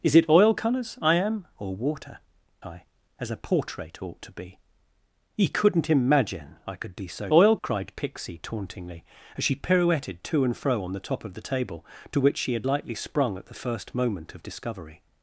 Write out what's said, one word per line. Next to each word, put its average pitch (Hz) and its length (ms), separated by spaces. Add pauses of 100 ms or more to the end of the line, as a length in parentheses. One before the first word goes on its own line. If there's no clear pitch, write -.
"Is 139 120
it 160 140
oil 196 260
colours 247 440
I 160 160
am, 202 320 (120)
or 95 160
water? 131 460 (440)
I, 85 200 (340)
as 113 140
a 104 40
portrait - 640
ought 90 220
to - 80
be? 90 280 (760)
Ye 208 120
couldn't 170 420
imagine 123 760
I 95 100
could 95 180
be 92 140
so 101 220
oil!" 196 300
cried - 340
Pixie 110 420
tauntingly, 90 680 (320)
as 131 80
she 139 120
pirouetted 170 680
to 143 220
and 123 120
fro 120 280
on 90 80
the 95 80
top - 240
of 95 100
the 104 80
table, 110 420 (280)
to 143 80
which 139 180
she - 160
had 113 140
lightly 135 300
sprung 120 420
at - 80
the - 80
first - 420
moment 107 380
of - 100
discovery. 87 580 (200)